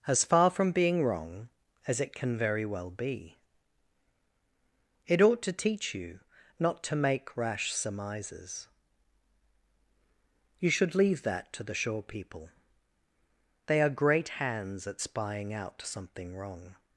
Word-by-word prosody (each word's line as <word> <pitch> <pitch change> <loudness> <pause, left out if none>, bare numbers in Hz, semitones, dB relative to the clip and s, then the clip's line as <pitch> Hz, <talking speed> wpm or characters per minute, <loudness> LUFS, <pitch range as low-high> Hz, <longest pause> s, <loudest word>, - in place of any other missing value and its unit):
As 130 -3 +5
far 170 +1 +7
from 185 +1 +1
being 175 -3 +3
wrong 95 +1 -4 0.4
as - - 0
it - - -4
can 125 -2 -2
very 110 -1 0
well 90 -4 -6
be. 105 -3 -7 1.7
It 175 +2 +4
ought 230 +3 +7
to 190 - -2
teach 215 +3 -1
you 90 -1 -11 0.4
not 170 0 0
to 155 - -2
make 135 -3 0
rash 115 -3 -1
surmises. 100 -1 -6 1.9
You 175 - +2
should 180 +2 +3
leave 195 -2 +4
that - - -4
to - - -8
the - - -8
shore 110 -2 -2
people. 95 -6 -13 1.2
They 155 0 +4
are 150 0 +5
great 150 +3 +3
hands 100 -8 -5
at 100 - -7
spying 105 -1 -5
out 100 -4 -8
something 90 -1 -10
wrong. 95 -1 -12
115 Hz, 135 wpm, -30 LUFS, 100-165 Hz, 1.9 s, far